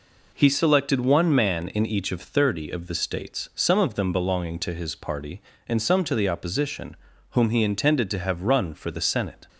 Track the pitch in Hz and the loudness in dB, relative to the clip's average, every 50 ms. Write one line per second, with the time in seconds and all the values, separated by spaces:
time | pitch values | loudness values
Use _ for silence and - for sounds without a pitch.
0 | _ _ _ _ _ _ _ - 147 139 139 - 175 156 147 139 139 - 135 127 | _ _ _ _ _ _ _ 4 4 4 4 4 4 4 4 4 4 2 0 0
1 | 123 127 139 156 175 170 147 131 110 98 90 82 87 - - 107 110 - 110 101 | 4 4 4 4 4 4 4 4 4 2 0 -2 -4 -2 0 0 0 0 0 -2
2 | 90 - 95 85 - - - 143 143 131 98 85 78 71 82 87 87 87 85 - | -2 -2 -6 -6 -8 -2 0 2 2 2 0 -2 -6 -6 -6 -8 -6 -6 -6 -6
3 | - - - 92 92 - - - - - _ - - - 180 208 196 127 107 - | -4 -4 -6 -8 -8 -8 -10 -12 -12 -12 _ -4 0 2 2 2 2 0 0 0
4 | 98 92 87 92 90 95 92 90 87 82 82 85 - - 85 82 87 78 - - | 0 2 2 0 2 2 0 0 -2 -4 -4 -4 -4 -6 -4 -4 -6 -6 -6 -8
5 | - - 78 71 71 73 87 104 _ - - _ _ - 117 113 - - 185 190 | -6 -6 -6 -4 -6 -8 -10 -12 _ -20 -20 _ _ -2 -2 -2 2 2 0 0
6 | 180 - 139 113 101 95 87 85 - 87 92 131 147 139 - - 73 71 78 - | 2 0 0 0 0 0 0 -2 -4 -4 -2 -2 -2 -2 -4 -10 -12 -12 -14 -18
7 | - - _ _ _ _ - 127 117 107 113 117 107 104 101 - - 147 156 139 | -20 -20 _ _ _ _ 0 2 2 4 2 2 2 2 0 2 2 2 2 2
8 | 113 90 104 92 87 95 90 85 90 110 135 131 98 82 76 - - 85 82 82 | 0 -2 -2 -4 -2 -2 -2 0 0 0 2 2 0 -2 -6 -6 -8 -6 -6 -4
9 | - - - 127 107 82 - - - _ _ | -4 -2 -2 -2 -4 -4 -8 -14 -20 _ _